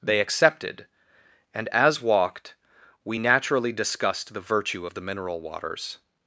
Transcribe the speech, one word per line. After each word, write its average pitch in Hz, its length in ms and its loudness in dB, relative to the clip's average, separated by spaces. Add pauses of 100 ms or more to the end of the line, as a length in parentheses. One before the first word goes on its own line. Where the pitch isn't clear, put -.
They 107 160 2
accepted, - 640 0 (680)
and 110 160 -6
as 139 320 4
walked, 101 540 0 (480)
we 113 160 -4
naturally 120 540 2
discussed 107 640 -4
the 107 60 -8
virtue 101 460 -2
of 85 100 -8
the 92 80 -8
mineral 92 400 -6
waters. 82 560 -8 (280)